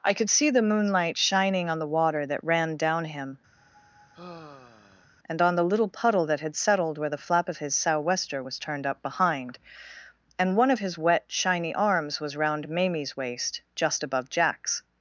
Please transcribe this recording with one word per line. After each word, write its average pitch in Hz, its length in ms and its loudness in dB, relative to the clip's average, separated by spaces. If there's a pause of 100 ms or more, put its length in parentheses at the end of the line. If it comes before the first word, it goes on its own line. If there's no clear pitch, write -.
I 202 120 2
could 208 160 0
see 285 220 4
the 247 120 4
moonlight 202 540 2
shining 190 520 2
on 160 100 -2
the 151 140 -4
water 156 340 2
that 143 180 -4
ran 165 320 0
down 160 260 0
him, 139 340 -8 (1900)
and 165 140 2
on 175 140 4
the 175 80 4
little 208 240 2
puddle 196 380 2
that 151 120 0
had 156 160 -6
settled 165 440 0
where 151 100 -2
the 143 100 -4
flap 175 300 0
of 160 80 -6
his 143 180 -4
sou'wester 156 720 0
was 131 160 -10
turned 143 280 -6
up 139 160 -4
behind: 139 560 -2 (800)
and 185 200 2
one 254 120 4
of 240 100 2
his 180 180 -4
wet, 165 300 2
shiny 175 460 -2
arms 175 460 0
was 147 160 -6
round 151 320 0
Mamie's 165 480 -2
waist, 123 460 -6 (120)
just - 300 -2
above 131 240 -2
Jack's. - 540 -2 (200)